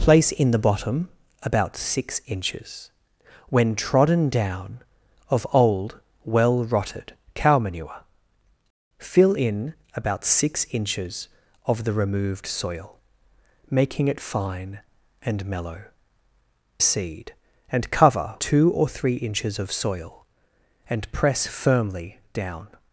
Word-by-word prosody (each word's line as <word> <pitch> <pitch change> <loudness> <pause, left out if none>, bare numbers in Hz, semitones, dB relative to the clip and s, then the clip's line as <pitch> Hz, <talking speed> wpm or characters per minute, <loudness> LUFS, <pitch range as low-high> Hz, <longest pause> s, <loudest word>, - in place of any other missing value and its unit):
Place 155 0 +7
in 140 -4 +2
the 115 -2 +1
bottom 130 - 0 0.3
about - - 0
six - - -2
inches, 95 -1 -6 0.6
when 115 -3 +3
trodden 145 +8 +4
down, 105 -1 -3 0.5
of - - +1
old, 110 -5 +3 0.3
well 120 +2 +3
rotted 110 -4 -4 0.2
cow 150 -2 +5
manure, 85 - -8 0.9
fill 190 +2 +5
in 125 - -3 0.2
about 100 -3 -4
six 150 +1 +3
inches 105 -6 -4 0.4
of 115 -1 0
the 110 -1 -1
removed 100 -1 -2
soil, 85 -2 -6 0.7
making 135 +2 +1
it 140 - -1
fine 95 0 -6 0.4
and 105 -4 -4
mellow; 85 -4 -8 1.0
seed 80 -3 +1 0.4
and - - -2
cover - - +4
two 150 +3 +4
or 155 - +2
three 130 -3 -2
inches 110 -3 -4
of 95 -2 -6
soil 90 -6 -5 0.6
and 110 -3 -5
press 145 -3 +1
firmly 100 -9 -1
down. 90 -7 -7
110 Hz, 115 wpm, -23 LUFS, 95-130 Hz, 1.0 s, Place